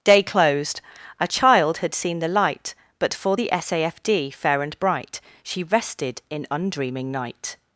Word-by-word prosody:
Day 200 -1 +9
closed; 150 -7 +2 0.4
a - - +1
child 245 - +5
had 170 -3 -3
seen 170 -2 -2
the 165 - -1
light; 200 +2 0 0.3
But, - - +1
for 195 0 0
the 225 +3 -1
safd 165 -2 -1
fair 140 -1 +1
and 145 +1 -6
bright, 185 -3 -2 0.2
She 185 - -5
rested 160 - -2
in 150 -1 -7
undreaming 135 -6 -4
night. 125 -3 -7
165 Hz, 155 wpm, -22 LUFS, 145-195 Hz, 0.4 s, Day